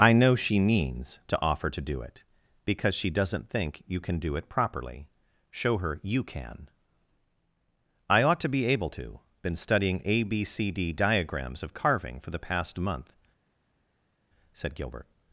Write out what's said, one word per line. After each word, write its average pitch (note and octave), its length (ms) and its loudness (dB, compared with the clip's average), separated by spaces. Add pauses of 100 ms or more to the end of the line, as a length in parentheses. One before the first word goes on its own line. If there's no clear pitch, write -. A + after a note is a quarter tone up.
I A2+ 120 8
know B2 220 8
she A2 240 2
means D2+ 680 2
to - 160 0
offer D#2 260 0
to D2+ 100 -6
do C#2 220 -4
it - 220 -14 (420)
because G2+ 300 0
she F#2+ 160 -2
doesn't F#2 400 -2
think F2 340 -4
you F2+ 140 -4
can F2 180 -4
do D2+ 180 -2
it - 140 -6
properly. C#2 600 -4 (420)
Show A#2 260 0
her D#2+ 240 -4
you A#2 220 -2
can." C2 460 -12 (1400)
"I G#2+ 140 6
ought E3 160 2
to D#3+ 100 -2
be C3 160 0
able A2 320 0
to. A1+ 220 -10 (240)
been F2 120 -2
studying F#2+ 480 2
A A2 200 2
B G#2+ 200 -2
C G2+ 280 -2
D F2 200 -2
diagrams D#2+ 680 0
of - 140 -10
carving D#2 440 -2
for - 120 -12
the E2 100 -6
past F2+ 380 -4
month," F2 340 -4 (1400)
said - 220 -6
Gilbert. A#1+ 320 -10 (260)